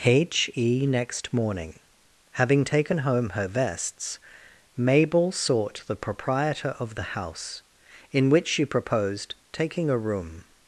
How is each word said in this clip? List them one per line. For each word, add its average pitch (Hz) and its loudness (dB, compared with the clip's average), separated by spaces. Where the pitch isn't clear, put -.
H 135 4
E 127 2
next 123 -2
morning, 101 -2
having 135 4
taken 151 0
home 123 0
her 98 -2
vests, 104 -4
Mabel 156 4
sought - -2
the 107 -4
proprietor 139 -2
of 113 -6
the - -8
house, - -10
in 135 4
which 165 4
she - 0
proposed 104 -2
taking 160 -2
a 127 2
room. 92 -4